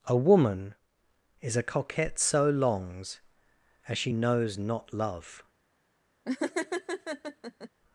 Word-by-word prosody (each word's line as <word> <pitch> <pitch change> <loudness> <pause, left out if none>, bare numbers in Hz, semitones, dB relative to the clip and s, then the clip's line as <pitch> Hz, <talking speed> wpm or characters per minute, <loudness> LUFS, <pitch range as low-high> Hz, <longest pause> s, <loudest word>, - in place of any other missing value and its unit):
A 125 - +2
woman 125 - +5 0.7
is 120 - -4
a 120 - +2
coquette 155 +2 -3
so 145 -1 +5
longs 95 -9 -1 0.7
as - - -3
she 125 - -1
knows 115 -2 +1
not 110 +2 -5
love. 105 -6 -6
115 Hz, 90 wpm, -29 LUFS, 100-130 Hz, 0.7 s, woman